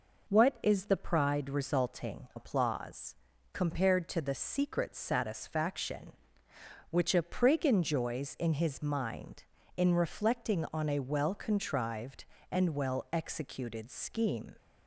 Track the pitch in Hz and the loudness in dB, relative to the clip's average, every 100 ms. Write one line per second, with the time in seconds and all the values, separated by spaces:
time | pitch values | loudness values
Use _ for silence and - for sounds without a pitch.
0 | _ _ _ 202 254 - - 202 - 190 | _ _ _ 6 6 4 2 2 2 0
1 | - 165 143 147 139 139 135 139 127 - | 4 2 4 0 0 -2 0 2 0 -2
2 | 117 - 123 - - 139 123 - - - | -8 -8 -12 -14 -4 0 2 0 -8 -10
3 | - - _ _ _ - 170 170 190 185 | -12 -14 _ _ _ -2 -2 2 2 2
4 | 165 175 143 139 - - 285 - 113 - | 0 -4 -2 -4 -2 -2 0 -2 -2 -4
5 | - 131 110 110 - 156 165 - - - | -2 0 -2 -6 -4 -2 -2 -4 -8 -8
6 | - - _ _ _ - - - - 175 | -12 -20 _ _ _ -20 -20 -20 -2 0
7 | 165 180 - - 247 320 302 208 170 143 | 4 2 0 2 4 4 4 2 2 0
8 | 120 123 139 - 165 143 165 135 147 143 | 0 -4 -6 -2 -2 2 0 -2 -2 -2
9 | 117 - - - - _ _ - 180 175 | -2 -6 -12 -16 -20 _ _ 0 2 4
10 | 170 - 214 247 - 185 156 160 156 143 | 0 0 0 0 -2 -2 -2 -2 0 -2
11 | 131 147 151 202 - 202 - 135 117 113 | 0 0 0 -2 -2 -2 0 -2 -2 -4
12 | 127 - - - - 185 180 143 135 131 | -8 -12 -20 -20 -4 0 0 0 0 -2
13 | - 165 - - 147 - 120 113 113 - | -2 -4 -2 -6 -6 -6 -6 -6 -6 -6
14 | - - 220 117 - - _ _ | -4 0 0 0 -6 -16 _ _